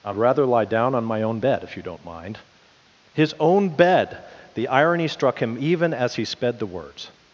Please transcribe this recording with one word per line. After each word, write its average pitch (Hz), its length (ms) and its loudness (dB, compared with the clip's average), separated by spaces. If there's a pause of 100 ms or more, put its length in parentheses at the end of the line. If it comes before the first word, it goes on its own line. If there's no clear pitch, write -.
I'd 101 140 -6
rather 131 280 4
lie 120 200 2
down 113 300 0
on 113 100 -2
my 110 160 -2
own 110 180 -2
bed, 104 260 0
if - 120 -16
you 95 60 -12
don't 87 240 -12
mind." 85 340 -14 (720)
His 156 280 0
own 185 300 4
bed! 160 540 2 (300)
The 117 140 -4
irony 160 400 2
struck - 340 0
him 117 180 -4
even 160 340 0
as 123 220 -2
he 117 80 -2
sped 120 360 -4
the 110 60 -2
words. 85 460 -14 (220)